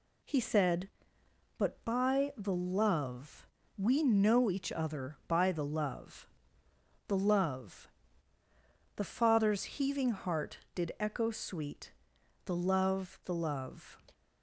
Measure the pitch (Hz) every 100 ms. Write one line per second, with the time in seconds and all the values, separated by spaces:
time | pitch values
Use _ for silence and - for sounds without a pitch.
0 | _ _ - 262 - 214 180 175 190 _
1 | _ _ _ _ _ - 202 - - 240
2 | 254 269 285 247 196 180 180 185 214 165
3 | 131 123 151 - - _ _ - 196 277
4 | 294 202 202 240 240 185 - - 160 147
5 | 131 - _ 170 185 160 143 156 147 120
6 | - - - _ _ _ _ _ _ _
7 | - 190 202 208 165 131 107 - - _
8 | _ - _ _ _ _ _ _ _ -
9 | 196 - 226 226 214 202 - - 277 277
10 | 254 202 - 160 147 - _ - 170 -
11 | 214 - 226 - - 170 147 - - _
12 | _ _ _ _ - 175 180 190 190 190
13 | 185 - - 175 165 139 131 139 - -
14 | - _ _ _